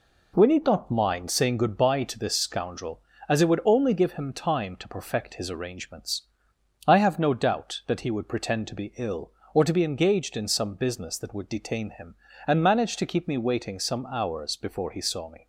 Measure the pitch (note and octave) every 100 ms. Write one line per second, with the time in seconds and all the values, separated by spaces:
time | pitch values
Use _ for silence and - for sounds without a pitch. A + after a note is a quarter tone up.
0 | _ _ _ - A3+ D#4+ D4+ G3+ - A#2
1 | G2+ F2 F2 - B2+ A#2+ A#2+ G2 B2+ C#3
2 | B2 - - - - - F2 E2+ E2+ -
3 | _ _ - D3 E3 E3 G#3+ A#3 C#4 F3
4 | F3+ - C#3 - - D3 G2 F2+ - G2
5 | - A#2+ - - F2+ E2+ F2 F2+ - -
6 | - - _ _ _ _ _ _ - F#3
7 | G#3 D#3+ D#3 B2 B2+ D#2+ - - - A#2
8 | B2+ G#2+ G2+ A2+ - A2+ G#2+ G2+ G2+ -
9 | A#2 E2+ - _ _ D#3 D3+ E3+ D#3+ C#3
10 | F3 G3+ - A#2 G#2 - G#2+ G2 B2+ A#2
11 | E2 - - G2+ F#2 G#2+ - A2+ G#2+ -
12 | F2+ - _ - - D#3+ E3+ A3 A#3 -
13 | E3 E3+ E3 C3+ A#2 B2 - F#2+ - B2
14 | B2+ B2+ G2 D#2+ D2 - G2+ - F2 G2
15 | - F#2 D#2+ D2+